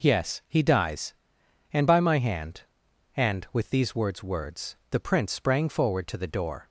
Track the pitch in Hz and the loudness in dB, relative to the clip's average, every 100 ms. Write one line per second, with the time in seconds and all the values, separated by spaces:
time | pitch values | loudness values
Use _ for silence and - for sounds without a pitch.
0 | 156 101 - - _ 160 147 123 82 73 | 4 2 0 -10 _ 0 4 4 2 -4
1 | - _ _ _ _ _ _ 151 143 170 | -10 _ _ _ _ _ _ 0 4 4
2 | 175 151 120 87 80 - - _ _ _ | 4 2 0 -2 -6 -12 -20 _ _ _
3 | _ - 117 98 - 120 - 131 123 117 | _ -2 0 0 -2 -4 0 0 0 0
4 | 104 92 95 90 73 82 - - _ - | -2 -4 -6 -4 -6 -10 -14 -16 _ -4
5 | - 180 101 - - 135 156 - 123 95 | 0 0 0 -2 0 2 0 0 0 0
6 | 90 92 87 95 85 69 - | -4 -6 -4 -4 -4 -6 -12